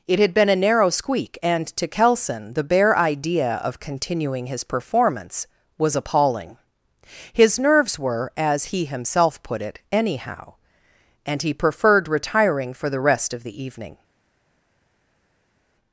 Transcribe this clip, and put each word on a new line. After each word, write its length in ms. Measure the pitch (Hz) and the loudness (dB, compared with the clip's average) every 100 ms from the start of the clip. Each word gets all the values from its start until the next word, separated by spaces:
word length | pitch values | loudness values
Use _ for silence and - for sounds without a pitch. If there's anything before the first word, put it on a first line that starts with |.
| - | 0
It 120 | 180 | 2
had 140 | 202 | 2
been 160 | 196 202 | 4 4
a 60 | |
narrow 340 | 185 196 226 190 | 4 4 4 2
squeak, 480 | - - 262 - - | 0 -2 -4 -4 -4
and 260 | 170 170 160 | -2 -2 -2
to 200 | - 160 | -6 -6
Kelson 640 | - 233 240 - 117 104 | 2 2 4 -2 -6 -6
the 100 | 131 | -6
bare 340 | 147 180 208 214 | 0 2 4 2
idea 640 | 170 147 151 170 123 110 | 0 -2 -2 0 0 -2
of 160 | - - | -4 -6
continuing 680 | - 139 - 170 147 131 123 | -10 -8 -6 -4 -4 -4 -6
his 160 | 135 | -8
performance 840 | - 127 - 226 233 120 87 - - _ _ _ | -6 -6 0 2 2 0 -8 -10 -10 _ _ _
was 180 | 156 | 0
appalling. 640 | 139 - 151 143 113 85 - _ _ _ _ _ - - | 0 0 2 2 0 -10 -18 _ _ _ _ _ -20 -8
His 260 | - 226 233 | 4 4 4
nerves 400 | 277 302 247 - | 4 4 2 -4
were, 320 | 131 117 127 | -4 -2 -6
as 300 | - 156 147 | -2 0 0
he 200 | - 190 | -2 -4
himself 560 | 143 135 123 175 165 - | -4 -6 -2 2 2 0
put 180 | - 110 | -8 -6
it, 180 | 104 - _ | -6 -12 _
anyhow, 640 | 208 220 135 120 101 - _ _ _ _ _ _ _ | -2 0 -4 -8 -14 -16 _ _ _ _ _ _ _
and 160 | - 143 | -6 -4
he 120 | 160 | -4
preferred 540 | 143 160 - 214 202 156 | 0 0 2 4 4 2
retiring 680 | 151 - 220 208 139 127 | -4 0 2 2 0 -4
for 160 | 127 151 | -6 -4
the 100 | 135 | 0
rest 340 | 143 127 - | 2 2 0
of 100 | 120 | -6
the 180 | 117 101 | -10 -10
evening. 360 | 131 117 95 - _ _ _ _ _ _ _ _ _ _ _ _ _ _ _ _ _ _ _ | -12 -12 -16 -16 _ _ _ _ _ _ _ _ _ _ _ _ _ _ _ _ _ _ _